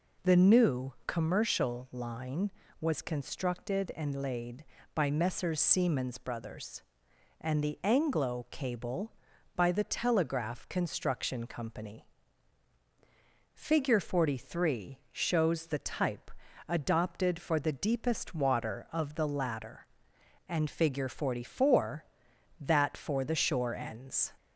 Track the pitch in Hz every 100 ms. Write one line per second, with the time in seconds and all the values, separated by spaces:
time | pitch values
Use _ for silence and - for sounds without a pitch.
0 | _ _ 185 180 185 233 214 123 135 -
1 | - 170 160 190 226 - 131 123 127 123
2 | 120 117 127 147 202 - - - 160 156
3 | - 151 - - 180 180 - 196 185 -
4 | 147 139 139 123 120 123 - - - -
5 | 143 147 180 - 175 156 - 185 180 139
6 | 127 - - 117 107 - - - _ _
7 | _ _ _ _ 160 151 147 - 196 262
8 | 320 170 131 123 - - 131 120 120 135
9 | 220 - _ _ _ - 175 180 202 -
10 | 247 226 143 131 110 117 - 180 175 -
11 | 151 123 - 123 117 - 113 110 107 110
12 | - _ _ _ _ _ _ _ _ _
13 | _ _ _ _ _ - - 311 262 220
14 | - 180 156 135 - 170 175 120 92 131
15 | _ - - 170 160 165 - 147 - -
16 | 170 107 - - - - - 170 143 165
17 | 180 - 180 170 - 160 156 143 208 233
18 | 247 226 - 156 135 123 110 104 - 165
19 | 147 151 151 143 127 110 113 - - _
20 | _ _ - _ - 165 151 - 156 135
21 | 131 - 143 123 123 - 277 208 110 139
22 | - _ _ _ _ - 143 151 143 -
23 | - 135 135 160 - 135 123 110 131 113
24 | 131 - - - _